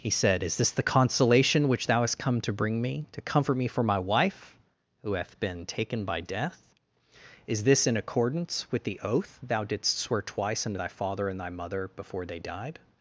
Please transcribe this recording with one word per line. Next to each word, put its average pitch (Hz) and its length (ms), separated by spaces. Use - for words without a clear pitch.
He 117 80
said: 95 320
"Is 90 160
this - 140
the - 100
consolation 131 840
which 127 180
thou 117 140
hast 117 180
come 123 240
to 110 120
bring 107 280
me, 135 300
to - 100
comfort 143 320
me 127 140
for 123 160
my 101 160
wife, 110 580
who 104 100
hath 87 260
been 87 240
taken 117 420
by 85 160
death? 107 520
Is 107 160
this 135 200
in 120 120
accordance 127 760
with 123 140
the 98 180
oath - 400
thou 113 220
didst - 340
swear 107 220
twice 104 440
unto 101 140
thy 90 120
father 98 400
and 95 120
thy 90 80
mother 90 400
before 90 380
they 87 120
died? 90 400